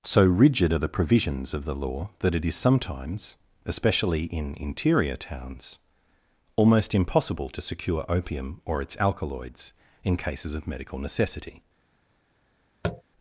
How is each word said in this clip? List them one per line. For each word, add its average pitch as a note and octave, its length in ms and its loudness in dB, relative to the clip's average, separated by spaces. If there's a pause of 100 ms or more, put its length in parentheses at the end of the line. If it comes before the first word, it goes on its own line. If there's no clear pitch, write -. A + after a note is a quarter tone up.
So - 200 6
rigid F#2 500 6
are D#2 60 2
the D#2 100 -2
provisions D2+ 640 2
of C#2+ 120 -6
the D2 100 -4
law C#2 340 -6 (100)
that F2+ 140 2
it E2 100 -2
is E2 120 0
sometimes, F2 840 0 (280)
especially F2 580 0
in D2 320 -6
interior D2 640 0
towns, C2 600 -12 (760)
almost A2 380 6
impossible E2+ 560 0
to - 120 -10
secure - 480 -4
opium F2 540 -4
or D2 180 -4
its - 140 -6
alkaloids C#2 760 -4 (280)
in F2+ 140 2
cases D2+ 380 -6
of D#2 140 -6
medical C2+ 300 -8
necessity... - 680 -4 (1600)